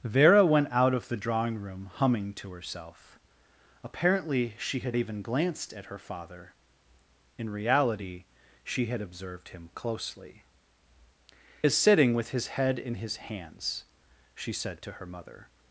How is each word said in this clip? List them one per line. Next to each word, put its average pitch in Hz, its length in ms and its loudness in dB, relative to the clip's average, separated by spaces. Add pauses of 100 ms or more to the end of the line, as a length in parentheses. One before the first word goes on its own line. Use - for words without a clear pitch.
Vera 147 400 8
went 151 280 6
out 127 240 4
of 120 140 -6
the 120 80 -2
drawing 113 440 -2
room 95 320 -8
humming 110 400 2
to 98 180 -12
herself. 87 680 -12 (640)
Apparently 151 760 0
she - 220 -4
had 120 180 -2
even 107 240 -2
glanced 143 540 -2
at 101 120 -12
her 101 120 -12
father. 90 540 -12 (840)
In 113 140 -6
reality, 104 760 0 (400)
she 123 220 -2
had 110 160 -4
observed 90 480 -10
him 85 240 -14
closely. 104 680 -8 (1200)
"Is 143 120 4
sitting 151 380 6
with 117 160 0
his - 260 -4
head 131 240 2
in 117 160 -6
his 107 320 -8
hands," 87 560 -10 (500)
she - 200 -6
said 92 300 -6
to 101 100 -10
her 92 120 -12
mother. 90 440 -14 (200)